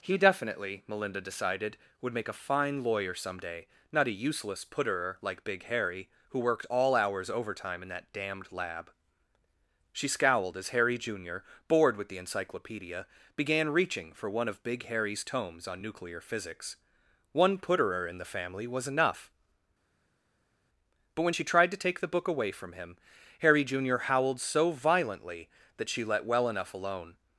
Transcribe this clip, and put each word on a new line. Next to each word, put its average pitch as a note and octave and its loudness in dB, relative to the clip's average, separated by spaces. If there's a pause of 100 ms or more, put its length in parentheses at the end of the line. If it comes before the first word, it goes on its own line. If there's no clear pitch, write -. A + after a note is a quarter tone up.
He F#3+ 0
definitely, A2 4
Melinda G#2 -2
decided, G2 -4 (240)
would B2 -2
make A#2 -4
a G#2+ -8
fine C#3+ 0
lawyer G#2 0
someday, F2+ -8 (240)
not D3 2
a G#2+ -2
useless G#2+ -4
putterer F#2+ -2
like F#2+ -6
Big F#2+ -6
Harry, F#2+ -2 (200)
who C3+ -2
worked A#2+ 2
all B2+ 4
hours G2+ 2
overtime G2 -4
in F#2 -12
that F2 -10
damned G2 -8
lab. E2+ -6 (1000)
She - -4
scowled A2 4
as F#2+ -8
Harry B2 4
Junior, F#2 -8 (240)
bored D3+ 6
with G#2 -6
the F#2+ -8
encyclopedia, F#2 -8 (280)
began D#3 2
reaching D3 0
for G#2+ -6
one A2+ 0
of G2+ -6
Big B2 -4
Harry's G#2+ -4
tomes F2+ -6
on F#2 -8
nuclear F2+ -10
physics. - -8 (560)
One F#3+ 4
putterer G2+ 2
in F2+ -8
the F2+ -10
family F#2 -6
was B2+ -4
enough! C#3 0 (1800)
But D#3+ 0
when E3+ 2
she E3+ -2
tried F3 6
to G3 -6
take F3+ -2
the F3 -2
book F3 0
away C3 0
from F2+ -10
him, F2 -12 (420)
Harry D3+ 6
Junior C3 2
howled C3 2
so E3 2
violently A#2+ 0 (280)
that A2 -4
she A#2 -2
let G#2+ 0
well A#2+ 4
enough G2 -4
alone. F#2 -6 (200)